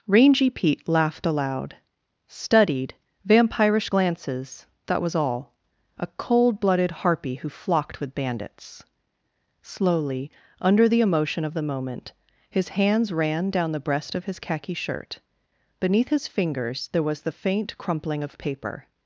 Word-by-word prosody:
Rangy 265 +6 +7
Pete 165 - -1
laughed 160 -2 +1
aloud. 140 -5 -2 0.5
Studied, 155 - +2 0.3
vampirish 215 -1 +5
glances, 160 -9 -2 0.2
that - - 0
was 170 -1 -2
all. 130 -5 -2 0.5
A - - -4
cold 240 -3 +3
blooded 180 -3 +3
harpy 165 -6 -1
who 150 +3 -7
flocked 155 0 -2
with 140 -2 -7
bandits! 125 -6 -7 0.8
Slowly, 150 -7 -1 0.3
under 205 +5 +6
the 230 +1 +4
emotion 165 -5 +1
of 155 +1 -5
the 160 - -2
moment, 130 -4 -6 0.4
his 185 -2 -1
hands 205 +2 +2
ran 160 +2 0
down 175 -4 0
the 155 - -3
breast 145 +1 -3
of 180 - -5
his 190 -2 -6
khaki 160 +1 -5
shirt, - - -6 0.6
beneath 200 +7 +2
his 295 -2 0
fingers 130 - -3
there 170 - +2
was 150 0 -3
the 160 - -3
faint 195 +6 -3
crumpling 155 -4 -3
of 145 - -9
paper. 135 -8 -7
165 Hz, 140 wpm, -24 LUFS, 145-195 Hz, 0.8 s, Rangy